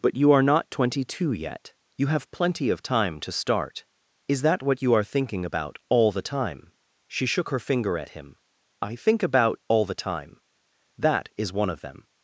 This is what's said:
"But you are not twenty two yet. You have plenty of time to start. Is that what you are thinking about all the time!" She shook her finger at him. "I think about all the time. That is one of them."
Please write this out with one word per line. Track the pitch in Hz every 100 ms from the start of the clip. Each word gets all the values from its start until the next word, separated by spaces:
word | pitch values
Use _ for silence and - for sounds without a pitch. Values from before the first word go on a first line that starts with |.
"But | -
you | - 143
are | 143
not | 135 151 -
twenty | - 123 139
two | 131 - 170
yet. | 95 78 - - _ _
You | - 139
have | 151 -
plenty | - 175 180 131
of | 87
time | - 123 98 76
to | -
start. | - - 107 69 - _ _ _ _ -
Is | 139
that | 147 180
what | 139 131
you | 127
are | 113
thinking | 104 139 131 98
about | 87 85 78 - _
all | 123 110
the | 95
time!" | - 139 107 69 - _ _ _ _
She | - 131
shook | - -
her | 131
finger | - 131 104 85
at | 71
him. | - 71 - _ _ _ _
"I | 104 113
think | - 220
about | 165 131 117 - _
all | 113 95
the |
time. | 95 101 82 71 71 _ _ _ _ _ -
That | 156 113 - -
is | 101
one | 95 98
of | 78
them." | 69 71 _ _